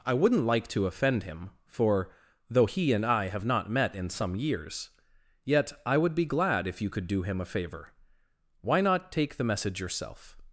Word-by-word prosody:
I 130 - +1
wouldn't 215 - +4
like 115 0 +2
to 100 -2 0
offend 120 +3 +1
him, 85 +5 -12
for, 100 -5 +1 0.4
though 125 +2 +6
he 170 -9 +2
and 110 0 +1
I 110 -5 +2
have 105 +1 -6
not 120 -4 0
met 125 -2 +1
in 90 -2 -6
some 90 +1 -3
years, 145 +7 -4 0.5
yet 145 +1 +3
I 135 +3 +3
would 165 +1 +3
be 170 - +2
glad 135 - +1
if 90 - -6
you 100 - -1
could 100 -3 -6
do 95 -2 -1
him 95 -1 -4
a - - -4
favor. 85 -1 -7 0.7
Why 185 - +3
not 185 -2 +2
take 150 -2 -1
the 130 - -2
message 100 -4 -2
yourself?" 90 -1 -8
110 Hz, 200 wpm, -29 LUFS, 95-140 Hz, 0.7 s, though